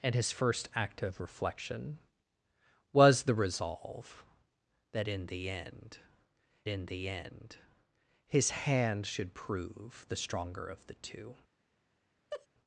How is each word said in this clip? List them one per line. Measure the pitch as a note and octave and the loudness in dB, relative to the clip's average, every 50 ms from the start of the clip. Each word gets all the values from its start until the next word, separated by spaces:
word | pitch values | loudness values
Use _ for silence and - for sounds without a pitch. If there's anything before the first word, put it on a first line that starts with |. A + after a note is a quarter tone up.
| - | 2
And | C3 A#2 | 2 2
his | B2 A2+ - | 2 2 0
first | - - B2+ A#2+ A#2 - - - - | 0 2 2 2 2 2 -4 -4 -2
act | A#2 G#2+ - - - - | -2 -2 -2 -4 -4 -4
of | F#2+ F2+ - | -4 -4 -6
reflection | F2+ - - - - F2 - - - - A#2 A#2 B2 C#3 D3+ D#3 - _ _ _ _ _ _ _ _ _ _ _ _ _ _ _ _ _ | -10 -10 -4 -4 -4 -4 -2 -6 -8 -6 -6 -6 -6 -8 -10 -10 -14 _ _ _ _ _ _ _ _ _ _ _ _ _ _ _ _ _
was | - C#3 C#3 C#3 C3 B2+ - | 8 10 12 12 10 8 4
the | C3+ A#2 | 2 4
resolve | G#2+ G#2 F#2 - - F2 E2 E2 - - G#2+ - - - - - - - - - _ _ _ _ _ _ _ _ _ _ _ - | 4 2 0 0 -2 -4 -4 -4 -6 -10 -12 -12 -12 -14 -16 -20 -20 -20 -20 -20 _ _ _ _ _ _ _ _ _ _ _ -4
that, | A2+ G#2 | -2 -2
in | G#2+ G2+ G2 F2+ | 0 -2 -4 -4
the | F2 F#2 F#2 F#2 | -6 -6 -4 -4
end | F#2+ F#2+ F2+ E2+ - - - - - - - - _ - _ _ _ _ _ _ _ _ _ _ | -4 -4 -6 -8 -10 -14 -16 -18 -18 -20 -20 -20 _ -20 _ _ _ _ _ _ _ _ _ _
in | G#2+ G2+ G2+ F2+ | -6 -4 -4 -4
the | E2 F#2 F#2 F#2+ | -6 -6 -4 -4
end, | F#2+ F#2+ F2 - - - - - - - - - _ _ _ _ _ _ _ _ _ _ _ _ _ | -4 -6 -6 -8 -12 -14 -16 -18 -18 -20 -20 -20 _ _ _ _ _ _ _ _ _ _ _ _ _
his | - C#3+ B2 - | 4 4 4 4
hand | - - - D3 C#3 B2+ A#2+ A2+ G#2 G2+ G2+ | -2 -2 0 2 4 4 4 2 2 0 -4
should | - - - G2+ F2+ - | -4 -4 -6 -6 -6 -8
prove | - - - G#2 F2+ F2 F2 - G2 G#2 - - - - _ | -12 -6 -4 -4 -4 -4 -6 -8 -12 -16 -16 -16 -18 -10 _
the | G2 | -6
stronger | - - - - F#2+ F2 F2 F2+ - E2+ F2 | -6 -4 -4 -4 -4 -4 -4 -8 -8 -10 -10
of | E2 - - | -10 -12 -14
the | - - | -18 -18
two. | _ - - - G2 G#2 A2+ B2 - _ _ _ _ _ _ _ _ _ _ _ _ _ _ _ _ _ _ D5+ C#5+ _ _ _ _ _ | _ -14 -14 -14 -12 -14 -14 -16 -18 _ _ _ _ _ _ _ _ _ _ _ _ _ _ _ _ _ _ -14 -14 _ _ _ _ _